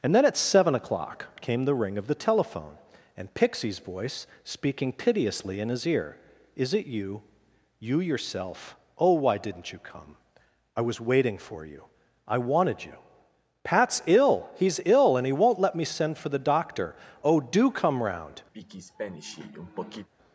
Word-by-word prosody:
And - - +3
then 260 +5 +7
at 285 - +3
seven 190 -5 +5
o'clock - - -7
came 120 +2 -2
the 140 0 +2
ring 105 -5 -3
of 105 0 -7
the 150 - -1
telephone, 85 - -1 0.4
and 90 +1 -14
Pixie's 130 - -1
voice 95 0 -8 0.2
speaking 140 -2 -4
piteously 125 - -2
in 105 +2 -4
his 125 +3 -4
ear 155 - -2 0.4
"Is 130 +5 -3
it 210 -4 0
you? 105 -4 -8 0.6
You 125 +8 -1
yourself? 175 -2 -6 0.2
Oh, 180 +3 +5
why 140 -10 +2
didn't 100 -4 -10
you - - -15
come? - - -19 0.6
I 115 - -2
was 120 0 -3
waiting 120 -2 +1
for 80 -2 -14
you. 75 -3 -19 0.4
I 120 - 0
wanted 145 +9 +1
you. - - -16 0.7
Pat's - - +3
ill! 275 - +5
He's 185 -1 0
ill, 270 - +6
and 125 +1 -2
he 135 - 0
won't 230 - +4
let 195 -1 +1
me 165 -1 -2
send 155 +1 -3
for 155 - -7
the 140 -1 -2
doctor. 135 - -1 0.3
Oh, 155 +2 +5
do 195 - +3
come 140 - 0
round!" 85 -9 -6
130 Hz, 160 wpm, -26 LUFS, 105-170 Hz, 0.7 s, then